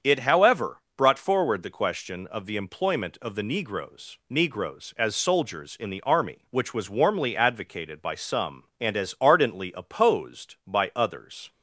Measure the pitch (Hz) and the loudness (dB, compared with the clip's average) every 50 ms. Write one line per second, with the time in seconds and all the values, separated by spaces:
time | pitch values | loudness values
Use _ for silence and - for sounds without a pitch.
0 | - 139 143 135 120 135 156 180 196 233 254 - 110 73 - - _ _ _ - | 4 4 2 4 4 4 6 8 8 6 6 4 0 -6 -6 -12 _ _ _ 4
1 | 135 131 135 - - - 196 196 175 131 107 92 85 92 - - 107 90 85 - | 4 4 4 4 0 2 2 2 4 2 0 0 -2 -10 -4 0 0 0 0 -4
2 | - - 92 90 95 - 95 110 95 98 107 104 98 92 - - 180 190 180 127 | -8 -10 -10 -10 -8 -8 -8 -8 -6 -4 -6 -6 -6 -6 -6 -2 0 0 0 0
3 | 98 87 - - - 117 98 107 104 107 147 202 175 117 101 85 69 - 71 - | -4 -6 -8 -10 -10 -6 -6 -4 -4 -4 -4 -6 -6 -6 -6 -8 -8 -8 -16 -20
4 | - - - _ _ _ 123 151 175 156 127 104 92 78 69 73 - - - - | -20 -20 -20 _ _ _ 0 0 0 0 0 -4 -4 -6 -6 -10 -18 -16 -4 -2
5 | 113 110 104 - - 180 185 180 143 104 90 78 73 73 - - 117 101 95 95 | -2 -2 -2 -2 0 0 0 0 0 -2 -8 -12 -12 -14 -12 -10 -8 -8 -8 -6
6 | - 135 156 170 127 82 64 _ _ _ - 131 120 - - 113 95 85 101 113 | 0 0 0 0 0 -4 -8 _ _ _ -4 -4 -4 -2 -4 -6 -6 -4 0 2
7 | 151 190 214 190 143 123 101 95 117 123 120 107 90 - - 92 82 76 78 76 | 2 2 2 0 -4 -2 0 2 2 2 0 -2 -14 -10 -10 -12 -10 -10 -12 -10
8 | - 82 80 - - - 143 120 95 78 69 65 _ _ _ _ 120 110 98 104 | -8 -8 -8 -8 -6 -4 -2 -2 -2 -4 -8 -14 _ _ _ _ -4 -2 -2 -2
9 | 95 90 - _ 131 139 165 175 143 117 90 92 95 90 - 87 - _ - - | -4 -4 -4 _ 6 6 8 6 4 0 0 -6 -8 -8 -8 -12 -14 _ 0 2
10 | 220 240 143 90 69 62 64 - - - - _ _ 95 95 101 98 - _ 120 | 4 4 4 2 -4 -10 -16 -18 -20 -20 -20 _ _ -2 0 0 0 0 _ 0
11 | 117 101 80 62 - _ - - - - _ _ | 0 0 -2 -10 -16 _ -18 -18 -18 -20 _ _